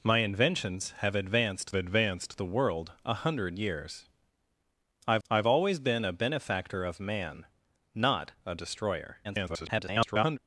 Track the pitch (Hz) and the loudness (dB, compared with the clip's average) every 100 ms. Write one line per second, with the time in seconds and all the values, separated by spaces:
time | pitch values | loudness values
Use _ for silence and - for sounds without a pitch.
0 | 110 113 107 98 143 185 101 92 - - | 4 4 4 4 4 4 -2 -4 -6 -2
1 | 101 101 95 117 110 92 - 98 90 107 | 0 0 2 2 2 -2 -2 -2 2 2
2 | 107 92 - - 92 107 131 82 80 - | 2 0 -8 -6 -2 0 0 0 -6 -8
3 | - 110 160 151 92 90 107 80 - - | -4 -2 0 0 -4 -2 -4 -4 -8 -16
4 | - _ _ _ _ _ _ _ _ _ | -18 _ _ _ _ _ _ _ _ _
5 | - 110 - 110 107 139 196 180 127 117 | 0 0 4 4 6 4 4 0 0 0
6 | 104 87 120 151 - 95 - 98 90 82 | -2 0 -2 -2 -2 -4 -4 -4 -4 -4
7 | 98 107 85 71 - _ _ _ _ 110 | -4 -4 -4 -8 -18 _ _ _ _ 0
8 | 127 104 73 _ - 82 85 - 104 85 | 2 2 -4 _ -8 -8 -8 -4 -2 -2
9 | - - 104 101 92 - - 110 101 107 | -6 -12 -6 -4 -4 -6 -2 -4 0 0
10 | - 107 135 143 | 2 2 2 0